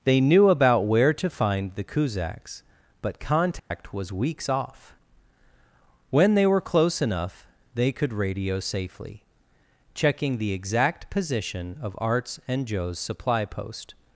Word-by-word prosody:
They 130 0 +5
knew 180 +10 +8
about 125 - +5
where 120 +8 +5
to 185 +4 -3
find 100 - -2
the 100 - -5
Kuzaks. 100 - -4 0.4
But - - -5
contact 170 +3 -2
was 100 -1 -7
weeks 130 - -3
off. 135 -1 -4 1.2
When 185 +10 +6
they 200 -1 +5
were 195 0 +4
close 170 0 +2
enough, 90 -3 -3 0.3
they 120 +2 +1
could 135 0 -3
radio 95 -2 -2
safely, 95 -1 -7 0.7
checking 145 -4 +1
the 105 -3 -3
exact 115 - -1
position 105 - -4
of 100 -3 -7
Art's 115 +2 -2
and 130 +1 -2
Joe's 90 -6 -5
supply 115 +4 -2
post. - - -11
120 Hz, 135 wpm, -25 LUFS, 100-150 Hz, 1.2 s, knew